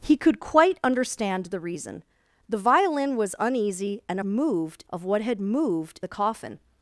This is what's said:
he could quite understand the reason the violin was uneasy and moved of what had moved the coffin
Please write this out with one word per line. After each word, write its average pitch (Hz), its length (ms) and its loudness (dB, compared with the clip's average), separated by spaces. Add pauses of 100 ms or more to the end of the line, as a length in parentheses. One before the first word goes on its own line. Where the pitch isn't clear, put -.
he 302 160 4
could - 220 2
quite 330 440 4
understand 226 600 -2
the 180 140 -6
reason 160 440 -10 (460)
the 220 80 -2
violin 277 580 4
was 208 240 -2
uneasy 202 680 -2
and 180 140 -4
moved 196 680 -2
of 175 140 -8
what 208 180 0
had 220 180 -4
moved 202 640 -2
the 185 60 -8
coffin 208 500 -4 (240)